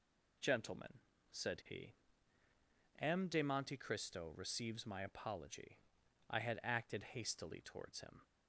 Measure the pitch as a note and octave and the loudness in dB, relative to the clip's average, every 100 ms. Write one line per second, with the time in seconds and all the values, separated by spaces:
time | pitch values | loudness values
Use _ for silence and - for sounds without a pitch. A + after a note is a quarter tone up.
0 | _ _ _ _ - B2 - F#2 - - | _ _ _ _ 6 6 4 -4 -6 -12
1 | - _ _ - - F2+ - G1+ - - | -20 _ _ -2 0 0 -4 -8 -8 -14
2 | _ _ _ _ _ _ _ _ _ - | _ _ _ _ _ _ _ _ _ 0
3 | C#3+ F3+ F#3 D#3+ C#3+ C#3 C3 C#3 - G#2+ | 2 4 4 4 6 4 2 -4 0 0
4 | - F#2 E2 D#2 F#2 - A#2 A2 A2 F#2+ | 0 -2 -4 -4 -2 0 0 -2 -4 -4
5 | G2 - - G2 C#2+ - - - - _ | -4 -2 -2 -2 -4 -10 -10 -16 -20 _
6 | _ _ - A2+ A2+ A2+ A2+ A#2+ - G#2+ | _ _ 0 0 2 0 2 0 0 -4
7 | - B2+ G#2+ - E2 F2+ - - - - | -4 -4 -2 -2 -6 -8 -8 -8 -8 -10
8 | - - - _ | -12 -14 -20 _